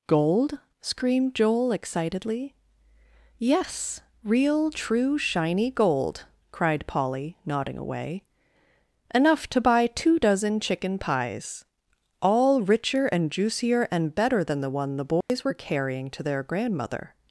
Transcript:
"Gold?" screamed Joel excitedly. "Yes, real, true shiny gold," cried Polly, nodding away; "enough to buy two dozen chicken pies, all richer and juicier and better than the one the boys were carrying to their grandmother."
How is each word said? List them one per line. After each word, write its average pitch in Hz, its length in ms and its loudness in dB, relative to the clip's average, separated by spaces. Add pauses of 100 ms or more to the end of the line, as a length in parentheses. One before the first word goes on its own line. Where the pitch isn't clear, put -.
"Gold?" 175 500 2 (240)
screamed 254 540 0
Joel 233 360 2
excitedly. 202 840 -4 (840)
"Yes, - 640 -2 (220)
real, 294 480 2
true 269 480 0
shiny 180 500 0
gold," 156 560 0 (260)
cried 156 360 -2
Polly, 135 580 -4
nodding 139 320 -4
away; 131 460 -8 (920)
"enough 294 360 4
to 254 120 2
buy 240 240 4
two 330 320 2
dozen 208 420 2
chicken 190 380 -2
pies, 123 680 -4 (540)
all 254 420 4
richer 233 460 2
and 170 240 0
juicier 233 600 0
and 160 240 0
better 226 280 2
than 143 180 -2
the 135 100 -2
one 139 260 -2
the 139 80 -4
boys 175 380 -2
were - 100 -2
carrying 135 560 -4
to - 140 -12
their 139 180 -2
grandmother." 165 720 -4 (180)